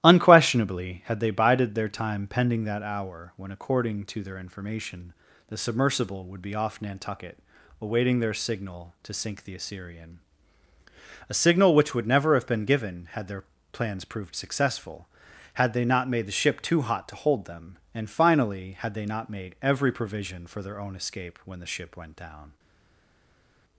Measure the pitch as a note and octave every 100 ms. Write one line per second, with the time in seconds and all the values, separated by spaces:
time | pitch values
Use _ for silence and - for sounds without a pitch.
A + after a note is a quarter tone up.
0 | D#3+ F3 - E3+ C3 A#2+ G2+ F2+ F#2 F#2
1 | - G#2+ A2+ G2+ A2+ B2+ B2 G#2+ G#2+ -
2 | A2 G#2 G2+ - B2 A#2 G#2+ G#2 G#2 G2+
3 | F#2+ E2+ F2 - F#2+ G2 - B2+ A#2 G#2
4 | G2+ A2 G2 F#2+ F2+ - G2+ A2 - F2+
5 | F2 - _ _ _ G#2+ - A2+ C3+ C3+
6 | G#2 G2 F#2 F#2+ G2+ G#2 A2 - G#2 G2
7 | - G2 F2 - _ _ _ - G#2+ A#2
8 | B2 B2 A2+ G#2 - G#2+ F#2+ F2 E2+ _
9 | - G#2 A2+ F#2+ - F2+ - G2 F2 E2+
10 | E2 E2+ _ _ _ _ _ _ _ -
11 | - - - - E3+ F3 G3 D3+ D3 B2
12 | A2 C3+ D3+ C#3 - A2 G#2+ C#3 G#2+ F2
13 | E2+ - F#2+ G2 _ _ _ - A2+ F#2+
14 | - A2+ F#2+ - F#2+ - C#3 - - D#2+
15 | - _ - - - - B2 A2+ A#2+ B2+
16 | B2+ A#2+ G2+ - D3 - - E3+ A#2 G#2
17 | - - D3+ B2+ F2+ E2+ E2 G2 _ A2+
18 | G#2+ - E3+ D#3 A2+ G2 F#2 F#2+ A2+ G#2
19 | G#2 A2 A2+ G#2 F#2 - C3+ C3+ C3+ -
20 | A2 G#2 F#2 F2+ F2 G#2+ F#2+ G2+ G2+ F#2+
21 | - G2 F2+ - - F2+ F2 - F2 -
22 | D#2+ D2+ E2 D#2 D2+ _ _ _ _ _
23 | _ _ _ _ _ _ _